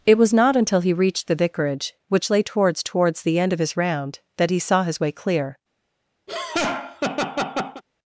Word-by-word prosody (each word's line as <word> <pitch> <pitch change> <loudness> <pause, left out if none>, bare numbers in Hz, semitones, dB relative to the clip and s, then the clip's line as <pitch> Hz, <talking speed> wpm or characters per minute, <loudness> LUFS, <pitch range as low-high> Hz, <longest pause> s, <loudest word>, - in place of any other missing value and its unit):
It 220 0 +7
was 230 0 +5
not 245 +4 +6
until 215 -6 +3
he 180 0 +1
reached 185 +1 0
the 170 - +1
vicarage, 155 -5 -2 0.2
which 195 +2 +1
lay 205 0 +5
towards 195 -5 0
towards 175 -2 0
the 165 0 0
end 180 +1 +1
of 175 - -3
his 160 0 -2
round, 145 -6 -2 0.2
that 170 -1 +2
he 180 -1 +1
saw 185 +2 +2
his 165 -4 -3
way 155 -2 -1
clear. 145 -5 -3
175 Hz, 170 wpm, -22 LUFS, 160-195 Hz, 0.2 s, It